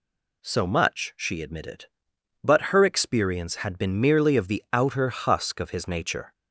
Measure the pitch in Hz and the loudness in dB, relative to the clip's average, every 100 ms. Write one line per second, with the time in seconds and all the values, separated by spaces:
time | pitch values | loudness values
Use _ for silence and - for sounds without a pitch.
0 | _ _ _ _ - 123 90 135 - - | _ _ _ _ -6 -2 0 0 0 -2
1 | - - - 85 76 80 65 - - _ | -12 -8 -8 -6 -8 -10 -12 -16 -20 _
2 | _ _ _ _ 120 151 - 196 196 - | _ _ _ _ 2 2 4 4 4 2
3 | - 120 95 90 85 - 104 90 95 98 | 0 0 0 -2 -6 -6 -8 -2 -2 2
4 | 135 156 151 131 92 104 _ 123 135 131 | 4 4 4 2 0 -4 _ 0 0 0
5 | 131 - - 92 - - 85 90 - 85 | -4 -2 0 0 0 -8 -6 -6 -6 -6
6 | - 71 - _ _ | -6 -8 -10 _ _